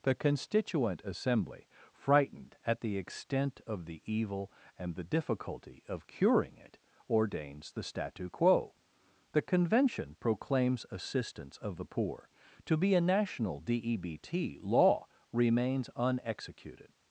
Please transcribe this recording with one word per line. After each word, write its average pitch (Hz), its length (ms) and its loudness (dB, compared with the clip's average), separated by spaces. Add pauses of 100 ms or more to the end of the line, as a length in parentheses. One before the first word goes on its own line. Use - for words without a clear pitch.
"The 131 120 2
Constituent 143 880 0
Assembly, 95 640 -2 (260)
frightened - 600 2 (100)
at 117 160 0
the 104 160 -2
extent 135 680 -4
of 95 180 -6
the 82 160 -10 (100)
evil 101 400 -2 (260)
and 87 180 -4
the 90 80 -6
difficulty 95 840 -4
of 90 200 -8
curing 202 500 2
it, - 220 -20 (280)
ordains 85 680 -2
the 101 100 -6
statu 82 440 -6
quo. 160 460 2 (600)
"The 151 100 2
Convention 180 760 2
proclaims 127 720 0
assistance - 680 -6
of 101 180 -6
the 87 100 -6
poor 90 460 -4 (340)
to 160 120 0
be 190 180 2
a 175 60 4
NATIONAL 170 600 0
DEBT. 113 1040 -2
law 131 440 4 (240)
remains 120 640 2
unexecuted. 120 960 -4 (200)